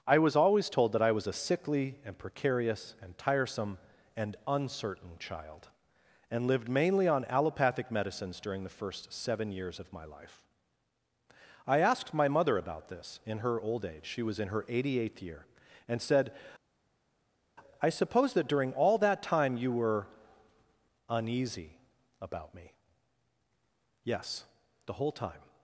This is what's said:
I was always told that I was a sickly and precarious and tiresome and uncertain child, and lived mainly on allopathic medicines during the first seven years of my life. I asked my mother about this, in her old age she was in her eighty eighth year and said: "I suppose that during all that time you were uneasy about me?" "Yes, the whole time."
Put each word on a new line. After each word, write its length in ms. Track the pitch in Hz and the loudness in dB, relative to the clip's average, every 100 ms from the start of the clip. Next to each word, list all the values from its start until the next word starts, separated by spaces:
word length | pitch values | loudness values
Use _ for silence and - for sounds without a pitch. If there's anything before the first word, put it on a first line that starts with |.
| - | 6
I 100 | 151 | 6
was 180 | 160 | 8
always 340 | 147 180 208 - | 6 6 4 2
told 240 | - 117 | 2 4
that 80 | 104 | 6
I 100 | 113 | 4
was 160 | 110 98 | 4 0
a 60 | |
sickly 640 | - - 175 - 143 135 117 | -6 -2 -2 0 0 -2 -6
and 140 | 98 92 | -16 -12
precarious 800 | 98 - 143 123 117 104 - - | -14 -2 0 2 0 -2 -8 -18
and 160 | 92 - | -18 -4
tiresome 600 | - 139 123 - 104 95 - - _ | 0 0 0 -2 -6 -8 -16 -20 _
and 200 | - 107 98 - | -6 -6 -6 -4
uncertain 720 | 143 135 - 107 95 90 85 | -2 -2 -6 -8 -8 -14 -16
child, 500 | - 82 78 76 - _ _ _ _ _ _ | -10 -10 -10 -16 -20 _ _ _ _ _ _
and 180 | 117 123 | -2 0
lived 200 | 131 113 | 0 2
mainly 400 | 131 170 190 185 | 2 2 4 4
on 180 | 143 | 2
allopathic 680 | - 131 156 151 131 127 - | 2 0 0 2 2 2 -2
medicines 480 | 107 98 - 95 90 | -2 -2 -4 -8 -8
during 240 | 107 98 | -6 -6
the 60 | 95 | -8
first 440 | - 101 - - | -8 -8 -8 -14
seven 380 | - - 107 107 | -8 -4 -4 -4
years 280 | 95 92 82 | -6 -8 -8
of 140 | - | -12
my 120 | 87 | -14
life. 380 | 80 73 - - _ _ _ _ _ _ _ _ _ - - - - | -14 -16 -20 -20 _ _ _ _ _ _ _ _ _ -20 -20 -14 0
I 120 | 143 | 4
asked 340 | 196 254 - | 4 2 -2
my 140 | 156 143 | 2 4
mother 300 | 147 160 101 | 4 4 2
about 300 | 87 80 - | -2 -12 -12
this, 320 | 87 - - | -14 -14 -14
in 140 | 110 110 | -8 -4
her 220 | 120 117 | -2 -2
old 260 | 107 117 | -2 -4
age 200 | 98 78 | -4 -8
she 180 | - - | -10 -4
was 160 | 110 104 | -4 -2
in 80 | 98 | -2
her 180 | 107 - | -4 -2
eighty 260 | 120 139 | -2 0
eighth 260 | 127 110 - | -2 -2 -6
year 260 | 90 78 - _ - - - | -14 -14 -18 _ -20 -20 -6
and 120 | 117 | -6
said: 320 | - 143 123 - - - _ _ _ _ _ _ _ _ _ - - _ | 4 4 4 -8 -20 -20 _ _ _ _ _ _ _ _ _ -20 -20 _
"I 60 | 156 | -2
suppose 440 | - - 233 269 | 0 2 2 2
that 140 | - 127 | 0 2
during 260 | 143 131 | 0 0
all 240 | 131 170 220 | 2 4 6
that 260 | 202 190 | 2 2
time 320 | - 165 139 123 | 0 2 2 2
you 160 | 127 | 0
were 360 | 120 113 107 104 - - - _ _ _ _ _ _ - | 2 2 0 -2 -18 -20 -20 _ _ _ _ _ _ -4
uneasy 720 | 117 113 123 127 - 78 78 _ _ _ _ | -4 -2 -2 -2 -6 -12 -18 _ _ _ _
about 340 | 92 87 78 | -10 -10 -10
me?" 200 | 87 87 _ _ _ _ _ _ _ _ _ _ _ _ _ | -18 -20 _ _ _ _ _ _ _ _ _ _ _ _ _
"Yes, 400 | 120 104 - - - _ _ _ - | -4 -4 -6 -12 -14 _ _ _ -14
the 80 | |
whole 180 | - 143 | -6 -6
time." 280 | - 104 - - _ | -4 -8 -8 -20 _